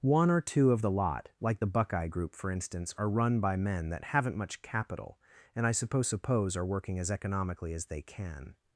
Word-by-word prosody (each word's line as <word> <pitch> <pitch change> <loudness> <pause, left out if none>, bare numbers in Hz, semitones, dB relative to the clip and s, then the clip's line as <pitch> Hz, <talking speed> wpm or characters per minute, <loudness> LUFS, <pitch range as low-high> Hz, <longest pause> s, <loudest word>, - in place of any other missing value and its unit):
One 155 +5 +6
or 170 0 +5
two 140 -4 +5
of 120 -3 +4
the 110 -2 +1
lot, 95 0 0
like 115 -3 0
the 110 - -1
Buckeye 100 -5 +1
group, 85 0 -5
for 95 - -4
instance, 90 -1 -5
are 105 0 +1
run 115 +2 +3
by 95 -2 +1
men 95 -4 -1
that 85 - -6
haven't 130 -7 +1
much 105 -3 -6
capital, - - -5 0.4
and 115 - 0
I 115 - +5
suppose 120 +3 +1
suppose 110 -4 +1
are 90 0 -2
working 95 -1 -3
as 90 +1 -1
economically 95 -4 -3
as 80 +1 -5
they 75 -2 -8
can. 80 -10 -11
100 Hz, 210 wpm, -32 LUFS, 90-115 Hz, 0.4 s, One